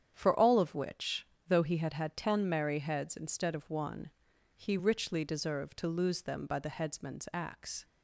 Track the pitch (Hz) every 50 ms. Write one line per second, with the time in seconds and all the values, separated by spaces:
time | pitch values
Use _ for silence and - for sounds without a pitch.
0 | _ _ _ - - 196 - - 220 240 247 220 175 151 - 151 135 - - -
1 | - - - - - _ _ _ _ - 180 170 165 147 175 160 165 156 147 151
2 | 160 156 _ - - 214 208 214 202 185 165 156 151 147 147 147 139 156 156 143
3 | 147 156 - - 160 156 - - 185 170 160 151 - - 156 156 147 - - -
4 | - - _ _ _ _ _ _ _ _ _ _ - - 202 185 175 214 226 -
5 | - - 185 165 156 - 160 147 - 160 151 139 147 143 - - - 165 165 170
6 | 180 180 175 - - - 143 147 143 139 143 143 - 151 - - 160 151 - -
7 | - 139 - 151 - - - 175 160 - - _ - - - - - _ _ _